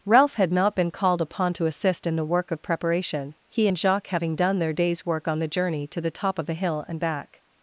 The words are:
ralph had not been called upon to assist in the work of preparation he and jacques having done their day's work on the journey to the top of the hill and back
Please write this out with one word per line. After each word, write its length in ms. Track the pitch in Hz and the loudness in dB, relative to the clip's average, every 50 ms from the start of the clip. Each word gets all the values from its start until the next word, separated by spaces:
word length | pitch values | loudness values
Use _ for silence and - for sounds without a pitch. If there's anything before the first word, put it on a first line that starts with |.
| _ | _
ralph 300 | 196 220 254 285 285 - | 6 6 6 6 6 4
had 180 | - 196 160 | 0 2 2
not 240 | 175 180 190 208 - | 4 2 2 2 2
been 140 | - 175 175 | 0 -2 -2
called 320 | - - 202 185 180 170 | -2 0 2 2 2 2
upon 320 | 165 - - - 185 180 180 | -2 -4 -2 -2 -2 -2 0
to 140 | - 165 | 0 -2
assist 400 | 160 156 - - 190 180 - - | -2 -2 0 0 0 0 0 -2
in 80 | 170 165 | -2 0
the 100 | 160 156 | 0 0
work 240 | 156 170 175 180 - | 0 0 -2 0 -2
of 140 | 170 - - | -8 -8 -2
preparation 720 | - 170 - - 165 170 180 180 - - 147 135 143 151 _ _ | -4 -4 -2 0 0 0 0 -2 -4 -4 -6 -6 -8 -12 _ _
he 200 | _ - - 214 | _ 0 2 2
and 120 | 202 185 | 2 2
jacques 300 | 170 - 190 190 202 - | 2 2 0 0 0 -2
having 300 | - 185 165 170 165 160 | -4 -4 -2 -2 -2 0
done 220 | 151 175 185 196 190 | 0 0 0 2 0
their 120 | 170 160 | 0 -2
day's 340 | 156 165 175 175 175 - - | 0 0 0 0 0 -2 -2
work 220 | 175 165 156 _ | -4 -4 -2 _
on 120 | 165 156 156 | -4 -2 -2
the 80 | 160 | -2
journey 400 | 151 - 185 180 180 160 147 147 | -2 -2 -2 -2 -2 -2 -4 -4
to 120 | 147 - 170 | -6 -6 -4
the 120 | 160 165 | -4 -4
top 280 | - - - 190 190 - | -4 -2 -4 -4 -4 -4
of 60 | 147 | -4
the 80 | 156 160 | -6 -4
hill 320 | 160 190 175 156 151 - | -2 -2 -2 -2 -4 -6
and 140 | - 165 156 | -6 -6 -4
back 420 | 170 165 156 143 - _ _ _ _ _ _ _ | -4 -4 -4 -6 -8 _ _ _ _ _ _ _